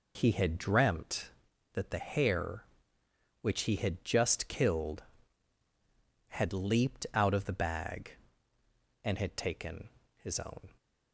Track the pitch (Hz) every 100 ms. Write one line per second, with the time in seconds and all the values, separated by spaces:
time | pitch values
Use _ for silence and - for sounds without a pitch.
0 | _ - 123 101 92 82 - 107 131 82
1 | - - - - _ _ _ - - 87
2 | - 151 127 87 82 110 - _ _ _
3 | _ _ _ _ 113 - - 101 104 87
4 | - 117 120 - - - 123 82 78 73
5 | - - _ _ _ _ _ _ _ _
6 | _ _ _ - 98 95 98 117 131 -
7 | - 110 101 98 98 95 87 80 82 -
8 | - - - _ _ _ _ _ _ _
9 | 113 90 95 - 92 87 82 80 - -
10 | _ _ 104 - - - - - _ _
11 | _